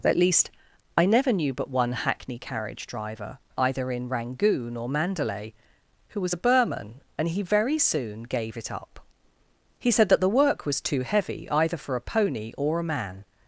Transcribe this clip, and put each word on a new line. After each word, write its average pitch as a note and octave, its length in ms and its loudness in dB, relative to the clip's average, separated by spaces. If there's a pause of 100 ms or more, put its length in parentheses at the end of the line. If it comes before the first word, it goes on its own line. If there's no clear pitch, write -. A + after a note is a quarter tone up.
At - 140 4
least, F3+ 320 4 (480)
I E3+ 80 6
never A#3+ 260 4
knew D#3 220 2
but - 160 -4
one B2 220 0
hackney B2 480 -4
carriage A2 480 -8
driver G#2+ 500 -8 (180)
either C3 360 0
in B2 180 -4
Rangoon A#2+ 680 0
or A#2+ 140 -4
Mandalay C#3 640 -2 (560)
who G#3 120 -4
was F3+ 120 0
a E3+ 60 -2
Burman, E3+ 640 0 (180)
and E3 120 0
he F#3 120 -2
very A3 380 2
soon A2+ 420 -2
gave A#2 340 -4
it A2+ 140 -8
up. - 300 -10 (800)
He A#3+ 100 2
said A3 180 6
that G3 120 6
the F#3+ 100 4
work C4+ 340 2
was C#3+ 160 -2
too C3 220 -2
heavy B2 480 -2
either D#3 260 2
for C#3 200 -4
a A#2+ 40 -2
pony C3+ 560 -2
or D3+ 220 0
a E3+ 60 -2
man. G2+ 400 -4 (240)